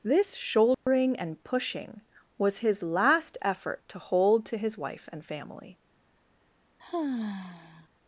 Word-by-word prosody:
This 365 - +3
shouldering 260 - +3
and 160 -8 -8
pushing 255 -4 -4 0.3
was 200 -1 +1
his 215 -3 +1
last 275 - +3
effort - - -3
to - - -11
hold 200 +5 +3
to 230 - -4
his 220 0 -3
wife - - -9
and 155 -2 -12
family. 150 -3 -12
220 Hz, 110 wpm, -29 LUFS, 195-260 Hz, 0.3 s, This